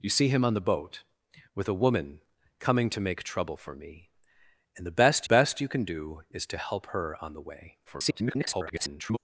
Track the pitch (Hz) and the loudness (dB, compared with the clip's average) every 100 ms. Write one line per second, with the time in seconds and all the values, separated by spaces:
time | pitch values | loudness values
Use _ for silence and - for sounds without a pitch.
0 | 101 - 139 131 123 104 92 85 78 - | 0 2 4 4 4 2 2 0 -2 -16
1 | _ _ _ - - - 98 95 127 110 | _ _ _ -20 -12 -4 -2 2 4 2
2 | 71 76 _ _ _ _ - 123 117 107 | -2 -14 _ _ _ _ 2 2 2 0
3 | 98 90 - - 80 73 - 69 80 80 | -2 -4 -6 -4 -4 -6 -12 -14 -14 -16
4 | 85 _ _ _ - _ _ - 87 85 | -20 _ _ _ -20 _ _ -10 -4 6
5 | 127 151 - 117 143 - 139 135 101 80 | 6 6 6 6 6 0 -2 -2 -2 -4
6 | 78 78 - - - 85 - 98 - 98 | -8 -12 -12 -12 -8 -8 -4 -6 -4 -4
7 | 82 78 80 76 76 71 90 _ - - | -4 -6 -10 -10 -12 -14 -18 _ -16 -4
8 | - - 117 135 - 98 82 82 - 73 | -4 -2 -2 -2 -4 -4 -4 -6 -8 -8
9 | - 113 | -4 -4